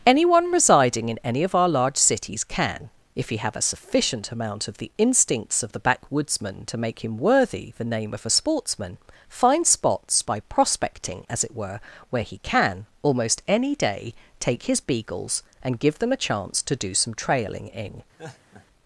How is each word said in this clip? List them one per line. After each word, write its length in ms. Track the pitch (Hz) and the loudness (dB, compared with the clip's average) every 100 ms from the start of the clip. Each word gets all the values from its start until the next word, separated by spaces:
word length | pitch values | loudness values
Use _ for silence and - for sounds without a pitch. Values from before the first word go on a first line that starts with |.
Anyone 460 | - 269 349 339 349 | 6 6 6 4 4
residing 580 | 349 - 160 127 117 113 | 2 6 6 6 2 -4
in 100 | 113 | -4
any 200 | 127 123 | -2 0
of 100 | 180 | 0
our 160 | 185 180 | 2 2
large 260 | 143 131 | 2 2
cities 480 | - - 113 - 104 | 2 2 2 -4 -8
can, 460 | - - 131 - 113 _ _ | -6 -2 -2 -4 -16 _ _
if 140 | - - | -8 -6
he 80 | 110 | -4
have 180 | 107 | -4
a 60 | - | -2
sufficient 680 | - - - 262 - 117 101 | -4 -4 -2 0 0 -4 -8
amount 360 | 117 110 104 - | -6 -6 -6 -8
of 120 | - | -10
the 120 | 117 - | -12 0
instincts 640 | 233 254 - 123 - - | 2 4 2 0 -2 -4
of 120 | 113 | -4
the 60 | - | -2
backwoodsman 880 | 127 123 - 143 147 - 104 98 | 0 0 0 -4 -2 -4 -6 -8
to 120 | - 117 | -8 -4
make 260 | 113 - | -4 -4
him 160 | 113 110 | -8 -2
worthy 540 | 165 269 247 95 - - | 4 4 4 -2 -10 -8
the 60 | |
name 280 | 117 113 107 | -4 -4 -4
of 140 | 104 | -6
a 60 | - | 0
sportsman, 680 | - - 311 - - 92 - - - - | 0 2 -2 -2 -6 -8 -10 -20 -20 -20
find 380 | - 247 302 339 | 2 4 6 4
spots 560 | - 135 101 - - | 2 2 0 0 -2
by 180 | - 110 | 0 -6
prospecting, 880 | - - 269 - - - - 90 - | -2 2 2 2 -4 -4 -10 -10 -8
as 140 | 117 | -4
it 100 | - | -4
were, 280 | 117 98 101 - - - | -4 -8 -10 -14 -20 -6
where 120 | 123 | -4
he 140 | 104 - | -4 -10
can, 420 | - 254 151 92 107 _ | 0 0 0 -4 -14 _
almost 400 | 147 123 113 - - | 0 2 0 -2 0
any 260 | 208 277 | 0 0
day, 400 | 285 117 98 107 - - _ | 0 -2 -2 -10 -14 -20 _
take 240 | - 123 | -2 -2
his 160 | - 254 | 0 -2
Beagles 640 | - 120 - 92 104 - _ _ | 0 -2 -2 -8 -6 -8 _ _
and 180 | 131 120 | -6 2
give 180 | 143 - | 0 2
them 140 | 233 | -2
a 40 | 262 | -2
chance 460 | - 110 90 - | -2 -4 -4 -6
to 140 | - 131 | -4 -4
do 180 | 95 | -2
some 180 | 95 - | -2 -4
trailing 540 | 107 - 139 98 92 104 | -4 -2 -2 -2 -8 -12
in. 360 | 104 101 - - _ 156 - _ 101 _ _ | -12 -12 -14 -20 _ -18 -18 _ -20 _ _